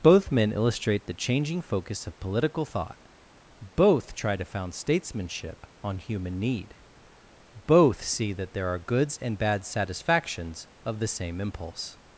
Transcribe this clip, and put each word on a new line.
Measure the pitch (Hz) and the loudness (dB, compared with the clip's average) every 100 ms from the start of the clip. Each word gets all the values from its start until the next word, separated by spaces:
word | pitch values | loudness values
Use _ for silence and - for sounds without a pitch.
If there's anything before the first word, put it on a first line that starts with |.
Both | 160 196 190 | 10 8 6
men | 131 107 | 2 2
illustrate | 101 117 - - 104 - | 2 0 0 0 0 -2
the | |
changing | 90 - 127 147 175 | -6 -2 0 0 -6
focus | - 98 90 104 - | -2 -4 -4 -10 -10
of | - | -10
political | 95 104 147 165 | -4 -2 0 -2
thought. | 151 101 82 - - - - - - - 101 | -4 -4 -6 -10 -20 -20 -20 -20 -20 -20 -8
Both | - 202 143 - | 4 6 6 0
try | - 107 95 | -4 -2 -2
to | |
found | 90 101 90 | -4 -6 -6
statesmanship | - - 170 - 110 87 - - - - - | -6 -2 -2 -2 -8 -6 -8 -12 -14 -20 -10
on | 104 98 | -6 -6
human | - 104 90 90 | -4 -4 -4 -2
need. | 113 120 - - - - - - - - - - - | -2 -2 -6 -18 -20 -20 -20 -20 -20 -20 -20 -14 6
Both | 165 151 95 | 8 8 4
see | - - 107 | -6 -4 -4
that | 95 92 | -4 -6
there | 101 92 | -4 -2
are | 90 | -2
goods | 85 120 147 - | 0 0 0 -2
and | 123 104 | -6 -2
bad | 107 104 | 0 0
satisfactions | - 110 95 90 - 165 - - 85 80 - - | -2 -4 -4 -4 0 0 0 -8 -8 -10 -16 -10
of | 117 110 | -8 -4
the | 110 | -4
same | - 87 87 | -4 -6 -4
impulse. | 101 - 82 - - - - | -6 -6 -12 -10 -12 -14 -20